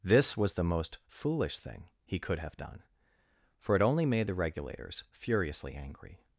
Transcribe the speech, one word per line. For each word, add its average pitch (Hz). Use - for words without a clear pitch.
This 107
was 104
the 90
most 85
foolish 143
thing -
he 95
could 85
have 80
done, 67
for -
it 95
only 147
made 113
the 98
Regulators 80
furiously 78
angry. -